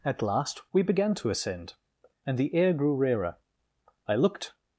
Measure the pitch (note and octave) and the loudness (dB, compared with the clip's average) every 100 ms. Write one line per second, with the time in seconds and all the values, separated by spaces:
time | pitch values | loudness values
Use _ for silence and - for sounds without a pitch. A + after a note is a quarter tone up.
0 | C#3+ - G#2 G#2+ C#3+ - - F#3+ G3 F#3+ | -4 -2 0 0 -2 -10 -2 0 2 2
1 | G#3 G#3 A2+ F#2 A2 F2 F2 - _ _ | 0 0 -2 -2 -4 -8 -12 -18 _ _
2 | _ _ - B2+ C#3+ E3 F#3 D#3 D3 C3+ | _ _ -4 -2 0 2 2 2 0 2
3 | C3 A2+ F2 - _ _ _ _ _ _ | 2 2 -2 -6 _ _ _ _ _ _
4 | - G#2+ G3 - - _ _ | -2 2 2 0 -16 _ _